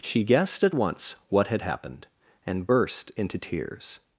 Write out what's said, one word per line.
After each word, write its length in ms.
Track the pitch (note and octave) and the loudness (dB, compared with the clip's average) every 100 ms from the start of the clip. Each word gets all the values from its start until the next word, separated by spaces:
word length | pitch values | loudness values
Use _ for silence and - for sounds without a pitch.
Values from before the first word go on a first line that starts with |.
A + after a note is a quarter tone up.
She 220 | - A#2 | 0 0
guessed 400 | G#2+ B2+ F#3 - | 4 4 4 2
at 120 | G3 | 2
once 440 | D#3 G2 - - - _ | 4 0 -2 -8 -10 _
what 200 | G2 G2+ | 2 4
had 120 | A2 | 0
happened, 460 | F2+ - B1+ B1+ - _ _ _ - | -2 -6 -8 -14 -18 _ _ _ -4
and 220 | F#2 F2+ | -4 2
burst 440 | B2+ G2 - - | 2 2 -4 -8
into 240 | - G2 F#2 | -6 -4 -4
tears. 600 | - E2+ G1+ - - - _ | -6 -6 -6 -10 -14 -16 _